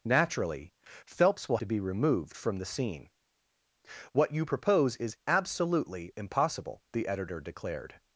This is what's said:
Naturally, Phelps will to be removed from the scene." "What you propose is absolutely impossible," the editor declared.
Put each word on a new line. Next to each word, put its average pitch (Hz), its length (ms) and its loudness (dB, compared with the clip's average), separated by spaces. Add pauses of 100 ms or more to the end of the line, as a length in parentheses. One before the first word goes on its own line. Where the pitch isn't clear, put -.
Naturally, 110 680 0 (320)
Phelps - 420 2
will 120 120 2
to 113 60 -2
be 107 140 0
removed 98 560 0
from 101 220 -4
the 92 80 -4
scene." 92 460 -6 (1000)
"What 147 200 4
you 156 120 -2
propose 147 540 2
is 117 200 -4 (100)
absolutely 165 920 0
impossible," 110 640 -2 (100)
the 117 140 -2
editor 92 340 -4
declared. 78 600 -8 (160)